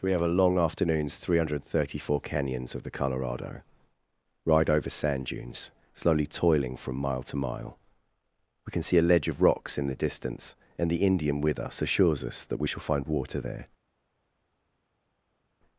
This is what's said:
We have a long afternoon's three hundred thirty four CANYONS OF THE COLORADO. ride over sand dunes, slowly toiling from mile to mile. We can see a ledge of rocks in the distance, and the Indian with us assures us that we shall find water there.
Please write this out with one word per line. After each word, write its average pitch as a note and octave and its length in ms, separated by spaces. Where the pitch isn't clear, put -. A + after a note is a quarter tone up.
We F#2+ 120
have E2+ 100
a E2+ 160
long F#2 180
afternoon's D#2+ 600
three F2 200
hundred D2+ 260
thirty D2+ 340
four D2 240
CANYONS C2 520
OF B1+ 80
THE - 80
COLORADO. B1+ 720
ride D#2+ 200
over D2+ 220
sand C2+ 380
dunes, A#1 420
slowly D#2 320
toiling C#2+ 500
from B1+ 200
mile C2+ 260
to - 140
mile. A#1 420
We - 60
can F2 100
see F2 160
a E2 100
ledge E2+ 200
of D#2+ 160
rocks - 340
in C#2 80
the C2+ 160
distance, - 540
and E2+ 100
the E2 140
Indian D2+ 360
with C#2+ 200
us - 240
assures D#2 400
us - 220
that A1+ 140
we D2 80
shall - 220
find C#2+ 200
water C#2 340
there. A1 260